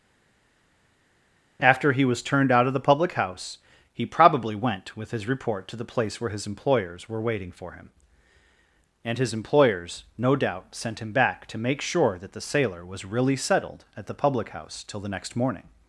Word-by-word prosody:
After 130 +3 +6
he 135 +1 +3
was 120 -1 0
turned 135 -1 +3
out 120 +1 +6
of 135 - 0
the 140 - 0
public 145 +7 +3
house, 90 0 -4 0.3
he 120 - -5
probably 145 -10 +6
went 105 -2 -4
with 110 +1 -11
his 115 -2 -6
report 115 -8 -3
to 115 - -12
the 120 - -8
place 110 -3 -4
where 115 - -4
his 105 -1 -7
employers 100 -5 -1
were 110 -1 -6
waiting 110 -6 -4
for - - -15
him. - - -20 1.2
And 115 +1 -4
his 125 -4 -1
employers, 100 - +2
no 130 +5 +3
doubt, 135 - -3
sent 115 -2 -7
him 110 -2 -9
back - - +2
to - - -11
make 130 +5 -2
sure 160 - +1
that 95 +1 -16
the 110 - -13
sailor 105 -12 -1
was 95 +2 -12
really 125 +7 0
settled - - -1
at - - -12
the - - -9
public - - -1
house - - -12
till 105 - -10
the 105 - -8
next 95 +3 -8
morning. 125 +1 -3
115 Hz, 190 wpm, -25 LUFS, 105-130 Hz, 1.2 s, After